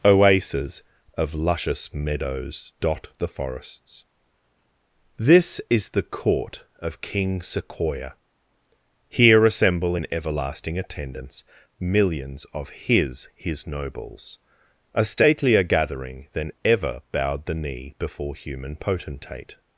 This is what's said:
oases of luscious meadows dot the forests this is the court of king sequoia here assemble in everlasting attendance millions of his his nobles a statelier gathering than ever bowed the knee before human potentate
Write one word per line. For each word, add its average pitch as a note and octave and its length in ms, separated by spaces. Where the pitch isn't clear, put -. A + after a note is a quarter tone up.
oases G2 760
of D#2 200
luscious D#2+ 580
meadows C#2+ 840
dot D#2+ 300
the E2+ 80
forests - 760
this E3 440
is A#2 180
the G2+ 160
court - 600
of E2 220
king F#2+ 400
sequoia C#2+ 720
here A2+ 380
assemble F2+ 500
in E2+ 160
everlasting D#2 680
attendance C2+ 640
millions F2 680
of D2 240
his D#2 680
his - 320
nobles C#2 720
a A2+ 100
statelier B2+ 580
gathering C#2 680
than D#2 180
ever F2+ 380
bowed C#2+ 340
the E2 80
knee C#2 460
before C#2+ 340
human C#2 400
potentate - 840